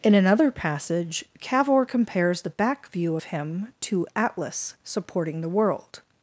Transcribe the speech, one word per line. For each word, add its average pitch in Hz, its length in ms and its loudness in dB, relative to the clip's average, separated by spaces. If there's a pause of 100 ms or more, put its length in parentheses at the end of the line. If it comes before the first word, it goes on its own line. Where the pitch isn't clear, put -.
In 208 120 6
another 202 340 6
passage 165 720 -4 (180)
Cavor 269 440 2
compares 185 580 0
the - 80 -8
back 233 440 -4
view 170 260 -2
of 160 100 -4
him 165 440 -6 (140)
to 180 340 -2
Atlas - 580 -4 (100)
supporting 160 580 -6
the 165 60 -6
world. 190 540 -2 (200)